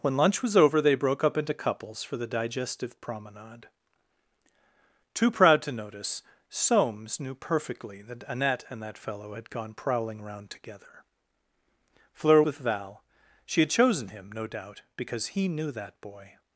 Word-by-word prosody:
When 135 -2 0
lunch 185 +8 +4
was 230 -5 +1
over 155 -1 +7
they 145 -2 +5
broke 135 +2 -1
up 155 0 +2
into 150 0 -1
couples 110 -6 -5
for - - -7
the 120 -1 -6
digestive 120 +1 -5
promenade. 110 0 -13 1.5
Too 230 +2 +3
proud 185 -9 +7
to 150 - -5
notice, 105 -4 -6 0.3
Soames 110 +3 +1
knew 135 -2 -8
perfectly 125 -9 -5
that 120 +3 -14
Annette 135 0 -1
and 120 -4 -11
that 110 0 -11
fellow 105 -1 -10
had 115 +1 -14
gone 110 -2 -8
prowling 115 -5 -3
round 105 -1 -13
together. - - -17 1.1
Fleur 155 0 +7
with 150 -1 -3
Val; 105 -6 -5 0.4
she - - +2
had 155 -1 +2
chosen 220 - +4
him, 100 -1 -16
no 110 +1 -7
doubt, 105 -2 -12
because 120 -2 -5
he 195 -1 0
knew 155 -3 -4
that 105 -6 -11
boy. 100 -1 -17
120 Hz, 160 wpm, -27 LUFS, 105-150 Hz, 1.5 s, over